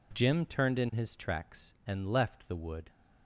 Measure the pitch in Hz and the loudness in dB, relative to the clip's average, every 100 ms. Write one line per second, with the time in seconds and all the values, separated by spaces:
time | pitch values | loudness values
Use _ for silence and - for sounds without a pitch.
0 | _ 101 120 165 160 - 131 127 120 113 | _ 2 4 4 0 2 2 2 0 0
1 | 113 - - 82 - - - - - 98 | -4 -6 -4 -4 -4 -14 -14 -14 -6 -4
2 | 95 123 113 - - 87 82 80 78 _ | 2 2 2 -4 -8 -6 -4 -8 -10 _
3 | _ _ | _ _